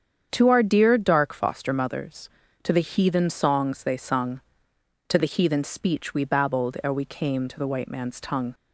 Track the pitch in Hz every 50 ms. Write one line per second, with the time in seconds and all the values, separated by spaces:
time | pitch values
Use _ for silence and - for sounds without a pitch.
0 | _ _ _ _ _ _ - - 240 247 247 247 233 196 214 208 214 226 240 240
1 | 196 - 170 151 147 - - - - - - - - - 135 135 131 127 131 131
2 | - 160 _ - - - _ _ _ _ _ _ _ - 170 170 160 - - -
3 | 190 185 165 180 175 170 - - - 147 143 139 139 135 135 - - 139 131 131
4 | - - 135 127 123 123 127 131 _ _ _ _ _ _ _ _ _ _ _ _
5 | _ _ - 170 156 151 - - 180 156 151 143 139 - - - - 190 156 -
6 | - - - 151 139 135 147 143 143 135 131 131 123 123 123 - - 139 139 139
7 | 139 _ - - 156 143 135 131 131 123 - - 143 135 135 131 123 - - 131
8 | 123 123 120 - - - 147 131 123 120 131 _ _ _